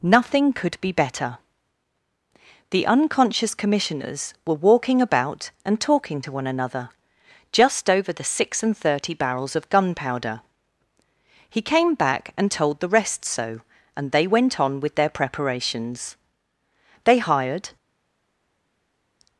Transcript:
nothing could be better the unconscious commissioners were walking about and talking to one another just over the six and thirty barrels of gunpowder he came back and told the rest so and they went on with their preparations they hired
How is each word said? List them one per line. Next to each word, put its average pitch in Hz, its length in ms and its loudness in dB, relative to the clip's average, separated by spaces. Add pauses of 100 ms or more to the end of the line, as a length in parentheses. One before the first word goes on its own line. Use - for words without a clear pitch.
nothing 247 480 4
could - 300 -4
be 190 100 -2
better 135 460 -2 (1300)
the 185 160 2
unconscious 247 640 2
commissioners 185 800 -4 (140)
were 160 200 0
walking 240 320 4
about 143 520 0 (120)
and 214 160 0
talking 214 440 0
to 143 100 -12
one 135 160 -6
another 127 440 -4 (600)
just 240 400 4
over 190 220 2
the 156 100 -10
six - 400 -4
and 220 140 0
thirty 147 360 -2
barrels 131 440 -4
of 151 140 -4
gunpowder 131 720 0 (1080)
he 220 120 -4
came 330 320 2
back - 420 -2
and 196 120 0
told 147 300 0
the 180 100 -4
rest 202 360 0
so 113 380 -8 (340)
and 143 160 -4
they 160 160 2
went 240 320 2
on 139 180 0
with 147 160 -4
their 151 140 2
preparations 123 1080 -6 (840)
they 247 160 6
hired 151 520 -2 (1700)